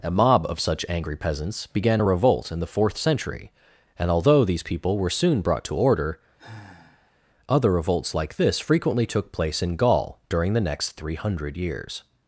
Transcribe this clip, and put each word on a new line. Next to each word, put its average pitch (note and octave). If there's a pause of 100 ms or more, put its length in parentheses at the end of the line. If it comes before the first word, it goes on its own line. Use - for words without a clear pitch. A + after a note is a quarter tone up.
A E2
mob G#2
of E2
such -
angry D#2
peasants D#2
began A2
a G#2+
revolt F#2+
in E2
the E2+
fourth G#2
century, - (460)
and F2
although A#2+
these F2
people F#2
were F2+
soon D#3+
brought D#2+
to D2+
order, E2 (1300)
other A#2+
revolts F2
like D#2
this -
frequently C#3+
took -
place E2
in F2
Gaul D#2+ (100)
during F2
the A#2
next D#2
three D#2
hundred D#2
years. - (240)